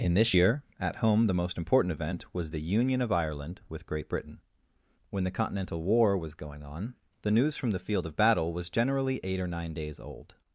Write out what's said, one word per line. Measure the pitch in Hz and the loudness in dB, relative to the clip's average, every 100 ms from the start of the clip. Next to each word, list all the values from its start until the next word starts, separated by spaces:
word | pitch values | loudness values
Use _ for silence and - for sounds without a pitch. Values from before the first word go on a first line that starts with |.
In | 87 | 4
this | 87 113 | 4 6
year, | 90 92 143 _ _ | 6 6 4 _ _
at | 92 - | -4 0
home | 113 107 113 | 2 4 4
the | |
most | 90 90 - | 2 -2 -4
important | - 131 90 | 2 2 2
event | 76 80 90 - | -2 -2 -4 -6
was | 90 80 | -6 -4
the | 78 | -4
Union | 78 104 131 131 | 0 0 2 0
of | 120 | 0
Ireland | 90 80 73 73 87 - | 0 0 -4 -6 -10 -10
with | 78 - | -10 -4
Great | 78 - | -6 -2
Britain. | 90 76 73 _ _ _ _ _ _ _ | -4 -4 -18 _ _ _ _ _ _ _
When | 98 | -2
the | 92 | -2
Continental | 92 110 98 92 82 | 0 -2 -2 -4 -4
war | 82 117 110 | 0 4 4
was | 98 82 | 2 -4
going | 73 73 73 | -8 -10 -10
on, | 71 76 113 - _ _ | -10 -8 -8 -10 _ _
the | 104 | 2
news | 110 147 - | 2 2 0
from | 123 | -2
the | 95 | -2
field | - 101 | -2 -2
of | 82 | -2
battle | 78 110 98 82 | 2 2 4 0
was | 85 87 | -4 -2
generally | 117 123 135 131 131 | -2 0 0 -2 -4
eight | 95 92 | -2 -2
or | 90 | -2
nine | 85 85 | -4 -4
days | 80 76 76 | -4 -6 -8
old. | 64 62 73 _ _ | -10 -12 -14 _ _